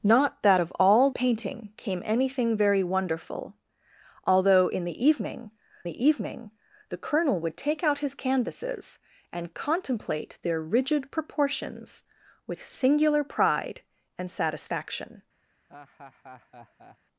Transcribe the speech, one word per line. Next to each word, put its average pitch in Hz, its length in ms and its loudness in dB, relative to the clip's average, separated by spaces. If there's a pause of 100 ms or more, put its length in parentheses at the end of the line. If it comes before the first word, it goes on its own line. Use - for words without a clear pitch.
Not 240 380 4
that 190 200 6
of 170 200 -2
all 220 320 6
painting 233 680 -2
came 185 260 -4
anything 233 540 0
very 202 240 2
wonderful, 180 760 -4 (720)
although 185 440 6
in 180 160 -2
the 175 200 -4
evening 226 460 0 (340)
the 175 200 -4
evening 208 460 0 (380)
the 180 80 -6
Colonel 294 440 0
would 160 160 -4
take 302 260 -2
out 294 160 0
his 285 160 -2
canvases - 840 -4 (340)
and 170 220 -8
contemplate 247 880 -4
their 165 180 0
rigid 262 500 0
proportions - 920 -4 (420)
with - 180 -8
singular 294 600 2
pride 180 580 0 (380)
and 180 120 -4
satisfaction. - 920 -4 (2000)